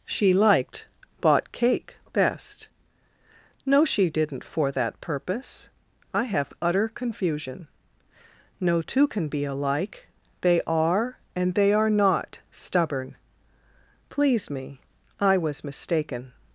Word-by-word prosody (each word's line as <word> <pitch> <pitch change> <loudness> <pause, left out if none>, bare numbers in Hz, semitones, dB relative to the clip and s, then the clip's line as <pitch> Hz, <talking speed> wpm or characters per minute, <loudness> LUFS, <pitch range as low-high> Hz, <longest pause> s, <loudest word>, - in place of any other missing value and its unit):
She 195 -3 +3
liked 205 +2 +3 0.3
bought - - +4
cake 245 +1 0 0.2
best. - - -1 1.0
No 275 +3 +5
she 195 - +2
didn't 155 -4 -2
for 140 -4 -1
that 125 -4 -3
purpose. 180 - -4 0.4
I 235 - +1
have 145 - -2
utter 190 +6 +2
confusion. 175 - -4 0.9
No 170 -2 +2
two 275 - +3
can 195 - -3
be 145 -1 -3
alike. 140 +7 -3 0.3
They 175 -1 +4
are 175 +10 +1 0.2
and 180 0 0
they 200 0 +5
are 215 +1 +3
not 200 -3 +2
stubborn. 145 -7 -2 0.9
Please 270 - +2
me. 135 -1 -8 0.4
I 195 -1 +5
was 155 -4 -3
mistaken. 140 -3 -2
175 Hz, 115 wpm, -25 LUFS, 145-210 Hz, 1.0 s, No